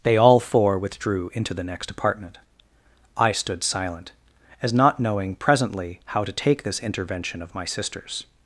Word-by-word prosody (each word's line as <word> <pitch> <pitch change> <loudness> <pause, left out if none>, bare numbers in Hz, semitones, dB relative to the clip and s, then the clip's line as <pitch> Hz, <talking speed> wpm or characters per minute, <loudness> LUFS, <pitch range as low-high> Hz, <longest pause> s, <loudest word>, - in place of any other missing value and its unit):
They 115 -1 +5
all 125 +2 +9
four 100 -4 +3
withdrew 100 -2 -4
into 110 -2 -4
the 95 - -6
next 90 -1 -8
apartment. - - -3 0.8
I - - +5
stood - - -3
silent, 90 -2 -3 0.5
as 125 -1 -1
not 135 +3 +6
knowing 100 -5 -2
presently 95 -10 0
how 105 - -2
to 95 - -6
take 145 +7 +1
this 100 -3 -3
intervention 95 -5 -6
of 85 0 -14
my - - -7
sister's. - - -6
100 Hz, 165 wpm, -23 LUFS, 90-115 Hz, 0.8 s, all